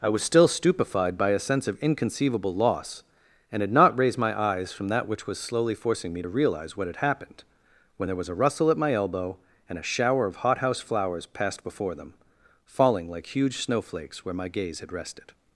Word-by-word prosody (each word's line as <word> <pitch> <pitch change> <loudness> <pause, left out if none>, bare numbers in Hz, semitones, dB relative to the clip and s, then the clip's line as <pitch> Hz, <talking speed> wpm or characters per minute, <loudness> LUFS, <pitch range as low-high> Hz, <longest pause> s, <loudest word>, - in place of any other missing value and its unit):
I 105 - +2
was 105 0 0
still 170 0 +8
stupefied 95 - +1
by 100 +2 +2
a 100 0 +3
sense 135 -1 -1
of 105 -2 -2
inconceivable 120 - 0
loss, - - 0 0.5
and 105 - -3
had 100 0 -2
not 130 -2 +8
raised 130 -1 +3
my 110 -3 0
eyes 95 -4 -1
from 100 - -7
that 115 +3 0
which 110 0 -6
was - - -5
slowly 115 -2 -1
forcing 105 -5 -3
me 90 +1 -7
to 90 - -7
realize 85 - -1
what 95 -2 -4
had 85 - -9
happened, - - -3 0.5
when 95 -1 -4
there 95 -1 -4
was 90 0 -6
a 90 - -6
rustle 145 - +3
at 160 - +5
my 150 -1 +1
elbow, 95 -2 -2 0.3
and 90 - -8
a - - -13
shower 130 +3 +2
of 90 - -7
hothouse 130 0 +1
flowers 95 -6 -3
passed - - -5
before - - -6
them, - - -16 0.5
falling 125 -11 +3
like 85 - -11
huge 135 -2 0
snowflakes - - -5
where 90 - -7
my 90 0 -5
gaze 90 -4 -6
had - - -14
rested. - - -10
105 Hz, 210 wpm, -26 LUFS, 90-130 Hz, 0.5 s, still